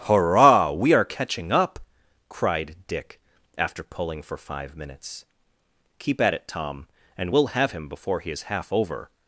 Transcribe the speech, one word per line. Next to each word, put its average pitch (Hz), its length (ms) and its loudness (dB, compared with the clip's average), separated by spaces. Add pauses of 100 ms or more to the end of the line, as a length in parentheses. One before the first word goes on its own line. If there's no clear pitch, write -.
"Hurrah! 101 640 6
we 104 220 2
are 113 120 6
catching - 460 -8
up!" 170 260 0 (500)
cried 80 480 -4 (120)
Dick, - 340 -8 (340)
after - 280 -4
pulling 80 400 -8
for - 120 -10
five 71 400 -12
minutes. 71 500 -14 (760)
"Keep 139 200 -4
at 107 140 4
it, - 140 -8
Tom, 71 400 -8 (280)
and 92 200 -4
we'll 139 140 2
have 131 260 -2
him 80 160 -10
before 85 320 -4
he 82 100 -8
is 73 120 -8
half - 280 -8
over." 87 400 -2 (160)